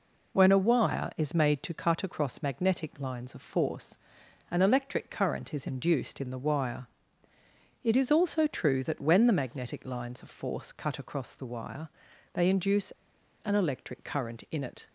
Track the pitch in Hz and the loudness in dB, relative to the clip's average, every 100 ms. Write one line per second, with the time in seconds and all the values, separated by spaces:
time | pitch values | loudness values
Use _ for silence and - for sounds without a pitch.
0 | _ _ _ - 185 196 196 247 170 69 | _ _ _ 4 6 6 4 2 2 0
1 | - - 151 170 151 147 - 165 170 160 | -4 -4 -2 2 2 2 -4 -2 0 0
2 | 175 - 139 - 143 127 185 185 156 - | -4 -2 -4 -2 -6 0 0 0 -6 -6
3 | 135 123 123 127 - 180 143 - - - | -6 -6 -10 -12 -4 0 0 -2 -12 -20
4 | _ - - _ _ 175 190 262 - - | _ -20 -20 _ _ 2 4 2 0 -6
5 | - - 185 135 131 147 - 131 165 147 | -6 -2 0 0 -6 -6 -4 -2 2 0
6 | 117 - 127 127 143 147 127 127 127 _ | 0 -8 -6 -4 0 0 -2 -6 -12 _
7 | _ _ _ _ _ _ _ _ 240 233 | _ _ _ _ _ _ _ _ 2 2
8 | 262 302 359 - 311 - 151 131 131 - | 4 4 4 2 0 2 2 2 -2 -2
9 | 139 185 240 180 131 139 123 139 135 123 | 4 6 6 4 0 -6 -6 -6 -6 -6
10 | 120 123 135 - 131 127 - - 151 - | -6 -10 -14 -8 -6 -4 -8 -6 -6 -6
11 | - 139 127 - 123 117 120 123 160 _ | -6 -8 -8 -10 -8 -8 -8 -10 -12 _
12 | - - _ - 180 190 196 202 - - | -20 -20 _ 0 2 4 2 0 -2 -14
13 | _ _ _ _ 208 208 175 131 - - | _ _ _ _ -2 0 0 -2 -8 -12
14 | - 147 117 117 - 151 135 - - | -4 -4 -4 -8 -6 -4 -4 -8 -12